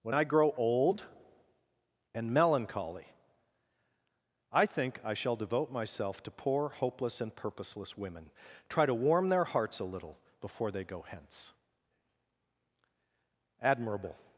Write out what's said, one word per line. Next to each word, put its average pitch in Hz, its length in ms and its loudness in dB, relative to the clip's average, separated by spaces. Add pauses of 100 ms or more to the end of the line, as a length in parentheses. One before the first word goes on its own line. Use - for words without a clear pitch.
When 117 140 -2
I 147 100 4
grow 151 340 6
old 127 460 4 (1120)
and 113 180 -4
melancholy, 110 760 2 (1400)
I 170 140 6
think 131 380 -2
I 110 100 -2
shall 120 220 0
devote 117 360 -2
myself 107 520 -4
to - 80 -10
poor 143 380 0
hopeless 127 520 -4
and 110 140 -6
purposeless - 640 -10
women, 82 340 -10 (380)
try 160 160 4
to 131 100 2
warm 160 340 4
their 185 160 4
hearts 110 340 -2
a 101 60 -4
little 87 320 -8 (240)
before 104 300 -4
they 95 140 -6
go 90 160 -8
hence." - 520 -14 (2000)
"Admirable 113 580 0 (200)